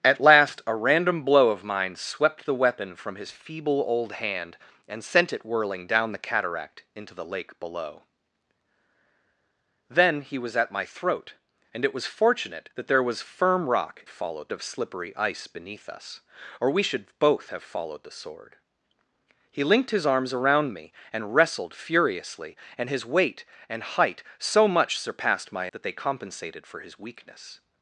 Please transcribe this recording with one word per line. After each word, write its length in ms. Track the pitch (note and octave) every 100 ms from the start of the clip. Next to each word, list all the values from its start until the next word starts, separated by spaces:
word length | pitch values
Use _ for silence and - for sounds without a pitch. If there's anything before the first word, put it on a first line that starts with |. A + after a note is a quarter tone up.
At 180 | C3 C#3
last 400 | C#3+ D3+ C#3+ -
a 100 | -
random 480 | A2+ A#2 D#3+ F3 E3+
blow 260 | C3 C#3 A#2+
of 140 | G2+
mine 320 | G#2 G2 F#2+
swept 500 | F2 - - D3+ D3+
the 100 | -
weapon 400 | B2+ B2+ A#2+ G2
from 200 | F2 G#2+
his 160 | F#2+ G2
feeble 520 | - - D#3+ D3 C#3
old 280 | B2 A#2+ A2+
hand 440 | - A2 F#2+ E2+ - - _ -
and 160 | A2
sent 280 | - F3 F3
it 140 | A#2+
whirling 400 | A2 A2+ G#2 F#2
down 260 | F#2 A2+ A2+
the 140 | G2+
cataract 580 | - A2+ F#2 E2 D2 - _
into 180 | G#2+ G2+
the 120 | F2+
lake 340 | E2 F#2+ F2 -
below. 420 | E2+ E2+ D#2 D#2 _ _ _ _ _ _ _ _ _ _ _ _ _ _ _ _ _ _ _
Then 320 | C#3 F3+ D3
he 180 | C3+ C#3
was 160 | A#2+
at 160 | A#2 A#2+
my 140 | G2
throat, 500 | F#2 - F3 A#2 - - _ _ _
and 120 | A#2
it 80 | C3+
was 140 | C3 -
fortunate 600 | - A3+ A3+ G2 E2 -
that 120 | - A#2+
there 160 | C3+
was 180 | B2 A2+
firm 480 | - - F#3 F#3 D3+
rock 360 | A2 D#2+ - -
followed 400 | - F2 D#2 D2+
of 120 | F#2
slippery 520 | - - A#2 F#2 F2
ice 320 | - G#2+ - -
beneath 420 | E2+ F2 G#2 -
us, 320 | - - - _ - - -
or 100 | B2+
we 140 | E3+
should 240 | G3 B2+ G2+ _
both 320 | D3 B2+ -
have 140 | F2+
followed 400 | - F#2 E2 D2+
the 80 | -
sword. 460 | - D#2+ D#2 A1 _ _ _ _ _ _ _ _ _ _
He 120 | -
linked 260 | C#3+ A3+ C4
his 160 | G#3 D3
arms 260 | C3 C3
around 400 | B2+ C3+ D3 D3
me 200 | F2+ D#2 - -
and 220 | A2 G#2
wrestled 400 | B2+ D#3+ - F2
furiously, 840 | - - E3+ D3 F2+ - - D#2 - - -
and 100 | B2
his 160 | C#3
weight 400 | A2+ D#3+ D#3 - - - -
and 140 | A2+
height 400 | - - C#3+ F2 - -
so 280 | - G#3+ G#3+
much 320 | F3 C3 -
surpassed 540 | A#2+ - B2 G2 -
my 180 | G2 F2+
that 100 | G#2+
they 120 | G2+
compensated 760 | - C#3+ C3 G2+ - E2+ D#2 -
for 140 | E2
his 180 | F2 E2+
weakness. 600 | G#2+ A#2 - - - - _ _